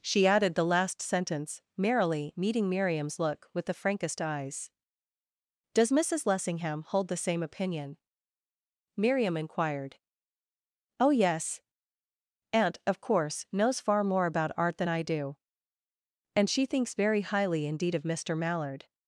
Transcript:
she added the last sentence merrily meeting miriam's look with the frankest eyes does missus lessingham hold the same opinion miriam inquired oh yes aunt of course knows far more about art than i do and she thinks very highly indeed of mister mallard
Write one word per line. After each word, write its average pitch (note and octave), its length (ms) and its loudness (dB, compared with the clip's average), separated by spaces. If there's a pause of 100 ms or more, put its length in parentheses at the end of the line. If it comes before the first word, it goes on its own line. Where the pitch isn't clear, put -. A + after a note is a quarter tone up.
she - 240 4
added G3 300 4
the E3+ 100 2
last F3 360 0
sentence E3+ 600 -4 (160)
merrily F#3 580 0
meeting G#3 320 0
miriam's F3 520 -2
look D#3 340 -4
with - 140 -4
the F3+ 80 -4
frankest G3 440 -4
eyes C#3+ 520 -6 (1040)
does A3+ 160 4
missus D#4 340 0
lessingham E3+ 580 -2
hold G3 240 -2
the F3+ 100 -4
same E3+ 260 -2
opinion D#3 540 -6 (1000)
miriam A3 400 2
inquired D#3 640 -4 (1000)
oh C4+ 120 6
yes F3+ 500 2 (920)
aunt G3+ 360 2
of G3 120 0
course E3 520 0
knows A3 280 2
far G#3 240 0
more F#3+ 220 2
about D#3+ 320 -2
art E3+ 220 -2
than F3 100 0
i E3 160 -2
do D3 340 -4 (960)
and G3+ 160 2
she C4+ 160 2
thinks C4 300 -2
very G#3 280 2
highly F3 440 0
indeed E3+ 280 -2
of D3+ 100 -2
mister E3 320 -4
mallard D#3+ 500 -4 (220)